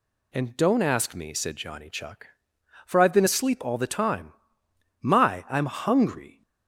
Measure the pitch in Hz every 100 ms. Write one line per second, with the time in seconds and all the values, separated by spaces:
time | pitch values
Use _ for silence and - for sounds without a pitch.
0 | _ _ _ 135 123 120 165 240 165 123
1 | - 90 78 76 87 73 85 76 76 -
2 | 76 - - _ _ _ _ - - 180
3 | 185 202 190 - 262 254 123 120 127 -
4 | 220 104 78 _ _ _ _ _ _ _
5 | 117 220 196 90 - 135 147 - - 269
6 | 180 - 69 _ _ _